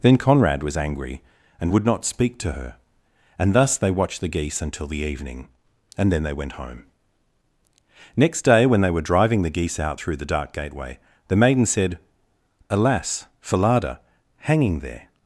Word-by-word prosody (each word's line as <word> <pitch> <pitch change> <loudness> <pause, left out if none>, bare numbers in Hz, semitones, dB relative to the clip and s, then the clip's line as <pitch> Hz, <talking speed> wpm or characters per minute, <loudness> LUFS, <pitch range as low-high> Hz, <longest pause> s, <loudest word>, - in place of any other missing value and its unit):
Then 125 +2 +8
Conrad 125 - +3
was 75 -1 -4
angry, 70 -3 -6 0.4
and 85 +2 -2
would 105 +1 +2
not 115 -5 +1
speak 120 -1 -1
to 90 -9 -4
her, 65 -4 -13 0.6
and 95 +2 +1
thus 135 +2 +5
they 95 -2 +1
watched 95 -1 -2
the - - -4
geese 75 -1 -4
until 75 0 -7
the 75 0 -7
evening, 70 -3 -8 0.5
and 100 -1 +2
then 80 -3 0
they 75 -2 -4
went 70 -1 -8
home. - - -14 1.3
Next 165 +6 +3
day 115 -4 +7
when 120 -6 +4
they 95 -2 +2
were 85 -1 -1
driving 100 +7 +3
the 85 - -1
geese 85 +2 -4
out 75 -3 -4
through - - -6
the - - -7
dark - - -3
gateway, 70 -4 -10 0.3
the 95 - +1
maiden 125 +2 +5
said, 95 -4 0 0.7
"Alas, - - 0
Falada, 100 - 0 0.4
hanging 135 - +1
there!" 65 - -14
90 Hz, 175 wpm, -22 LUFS, 75-115 Hz, 1.3 s, Then